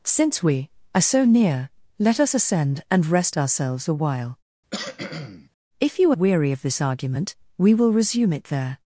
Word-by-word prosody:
Since 305 -1 +1
we 145 -4 -1 0.3
are 185 - +4
so 265 +9 +4
near, 190 - +3 0.3
let 225 +4 +2
us 290 -2 +3
ascend 165 - 0
and 185 -2 +3
rest 175 +1 +1
ourselves 135 -2 -2
a 165 - 0
while. 135 -5 -4 1.4
If 290 +6 -2
you 360 -4 +5
are 265 - +2
weary 180 -8 +2
of 135 -1 -5
this 140 0 -2
argument 135 +5 -4 0.2
we 200 +4 +5
will 230 0 +3
resume 225 -1 +1
it 145 - -6
there.' 135 -2 -6
170 Hz, 165 wpm, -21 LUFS, 135-225 Hz, 1.4 s, you